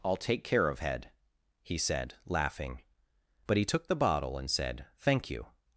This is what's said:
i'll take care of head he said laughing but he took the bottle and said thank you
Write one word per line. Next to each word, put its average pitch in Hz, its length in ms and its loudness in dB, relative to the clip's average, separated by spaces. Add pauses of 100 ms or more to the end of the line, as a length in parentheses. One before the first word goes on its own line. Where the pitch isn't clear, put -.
i'll 95 140 2
take - 260 -2
care 104 240 4
of 69 120 -2
head 65 320 -4 (500)
he 87 160 -6
said 65 380 -2 (100)
laughing 73 580 -2 (640)
but 104 100 6
he 104 80 4
took - 240 0
the 180 80 2
bottle 73 420 2
and 67 120 -6
said 62 360 -4 (120)
thank - 320 2
you 58 180 -8 (300)